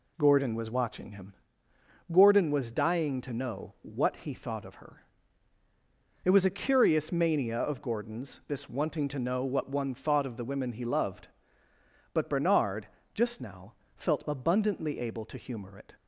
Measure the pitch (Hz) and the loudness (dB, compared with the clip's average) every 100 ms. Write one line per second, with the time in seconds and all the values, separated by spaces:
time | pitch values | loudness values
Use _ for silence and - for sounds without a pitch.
0 | _ - 147 143 135 113 113 120 120 - | _ 2 4 4 2 -2 -2 -2 -4 -6
1 | - 101 98 - _ _ _ _ _ - | -12 -12 -14 -18 _ _ _ _ _ -20
2 | - 170 202 202 165 143 117 120 147 175 | 0 6 8 8 4 0 0 0 2 2
3 | 151 131 131 117 131 98 95 _ - 110 | 0 -2 -4 -4 -4 -6 -10 _ -12 0
4 | 160 - 156 123 131 110 95 - - - | 0 0 -10 -8 -6 -6 -8 -16 -20 -20
5 | _ _ _ _ _ _ _ _ _ _ | _ _ _ _ _ _ _ _ _ _
6 | _ _ 180 190 180 - - 269 208 156 | _ _ 4 4 4 -2 2 4 6 4
7 | - 170 165 151 120 117 131 131 127 110 | 2 0 2 2 0 -2 -2 -2 -4 -4
8 | 104 110 135 - - 139 - 127 156 160 | -4 -8 -10 -14 -8 -8 -6 -4 -2 -2
9 | 143 139 127 127 131 127 - 139 139 123 | -2 -2 -2 -2 0 -2 -2 -2 -2 -4
10 | - 147 135 120 117 139 127 113 120 147 | 0 0 0 -6 -4 -2 -4 -4 -2 0
11 | 107 92 - _ _ _ _ _ _ _ | -2 -4 -20 _ _ _ _ _ _ _
12 | _ 165 - 135 160 196 107 101 101 _ | _ -4 0 0 4 4 2 -4 -10 _
13 | _ - 233 - 113 92 95 _ _ _ | _ -2 -2 -2 -10 -10 -16 _ _ _
14 | - 151 - 143 147 202 208 180 156 - | -2 0 -2 -2 2 2 2 -2 -4 -2
15 | 120 110 107 123 - 113 95 98 - - | -4 -6 -8 -10 -8 -8 -8 -14 -20 -20